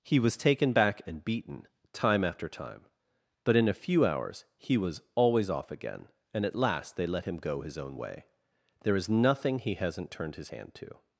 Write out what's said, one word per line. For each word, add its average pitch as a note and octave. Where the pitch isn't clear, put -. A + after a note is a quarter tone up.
He D3
was A#2
taken C#3
back G#2
and D#2+
beaten, A2+
time G#2
after E2+
time; -
but A#2
in A2+
a -
few F3
hours C2+
he -
was F#2
always A#2
off D2
again, G#1+
and G#2
at -
last G#2
they F2
let F2
him F2+
go D2
his D2
own C#2
way. G#1
There G#2
is F#2+
nothing C3
he G#2+
hasn't F2+
turned D#2+
his D2+
hand -
to. -